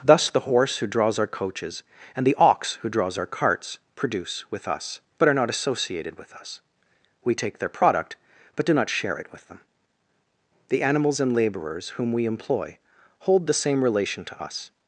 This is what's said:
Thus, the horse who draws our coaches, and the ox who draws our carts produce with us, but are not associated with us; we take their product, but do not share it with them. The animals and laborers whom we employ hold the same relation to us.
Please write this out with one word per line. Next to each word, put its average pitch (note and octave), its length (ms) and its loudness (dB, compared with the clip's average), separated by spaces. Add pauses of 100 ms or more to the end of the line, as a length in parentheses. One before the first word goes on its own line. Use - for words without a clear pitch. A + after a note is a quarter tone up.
Thus, D3 260 6
the - 180 -2
horse C3 300 2
who A#2 100 -4
draws A2 320 0
our G#2+ 80 0
coaches, F#2 560 -8 (320)
and C3 100 -2
the C#3 100 4
ox - 460 2
who A#2 80 -4
draws G2 280 -2
our F2+ 100 -4
carts - 500 -2 (180)
produce - 540 -4
with - 180 -8
us, - 320 -6 (200)
but E3 80 6
are C#3+ 60 4
not B2+ 160 0
associated F2+ 680 -6
with - 160 -20
us; - 260 -16 (640)
we A#2+ 120 2
take - 240 -6
their F#2 100 -4
product, G2 460 2 (400)
but D#3 100 -2
do E3+ 80 4
not B2 160 2
share F2+ 280 -4
it - 140 -14
with - 160 -20
them. - 120 -20 (1080)
The - 120 2
animals D3 380 2
and B2+ 160 2
laborers F#2+ 540 -2
whom A#2+ 220 -4
we A#2 140 0
employ A2 520 -4 (420)
hold F#3+ 260 2
the D3 80 0
same C#3 300 0
relation G2+ 420 0
to - 180 -12
us. - 300 -12 (160)